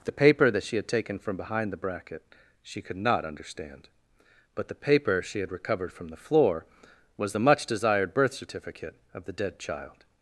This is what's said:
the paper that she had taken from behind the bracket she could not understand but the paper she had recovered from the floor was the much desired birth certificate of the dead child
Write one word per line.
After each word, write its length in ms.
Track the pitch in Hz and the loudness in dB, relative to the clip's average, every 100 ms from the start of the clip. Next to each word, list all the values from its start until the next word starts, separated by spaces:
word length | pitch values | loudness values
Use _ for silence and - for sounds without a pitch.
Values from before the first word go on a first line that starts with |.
the 60 | - | -8
paper 380 | - 143 147 135 | 6 6 8 4
that 120 | 101 | 4
she 120 | - | -2
had 120 | 107 - | -6 -2
taken 320 | 117 - 98 | -4 -4 -8
from 180 | - 92 | -6 -8
behind 340 | 90 110 107 | -4 -4 -4
the 60 | 87 | -6
bracket 460 | 95 87 - 80 _ - _ _ | -8 -8 -12 -16 _ -20 _ _
she 200 | - 107 | -14 -14
could 160 | - 90 | -10 -4
not 280 | 113 101 | 0 0
understand 640 | 78 73 78 - 76 69 _ _ _ _ _ _ _ | -2 -12 -14 -12 -12 -14 _ _ _ _ _ _ _
but 120 | - - | -10 -8
the 80 | |
paper 460 | - - 143 143 92 | -6 4 4 4 0
she 180 | - 107 | -2 -8
had 120 | 92 | -6
recovered 420 | 92 - 104 87 | -8 -4 -4 -4
from 160 | - 82 | -8 -14
the 80 | 82 | -14
floor 480 | - 156 117 82 - _ - _ _ - | 2 6 6 2 -8 _ -20 _ _ -6
was 160 | 104 | -4
the 80 | 104 | 2
much 280 | 123 143 - | 4 4 2
desired 480 | 110 113 104 92 | 0 2 2 2
birth 200 | 135 131 | 2 2
certificate 600 | - - 92 - - 82 - _ | 0 -12 -12 -12 -12 -14 -14 _
of 120 | 104 90 | -14 -12
the 60 | |
dead 260 | 90 98 - | -6 -6 -6
child 480 | - 76 71 - _ _ | -8 -8 -10 -18 _ _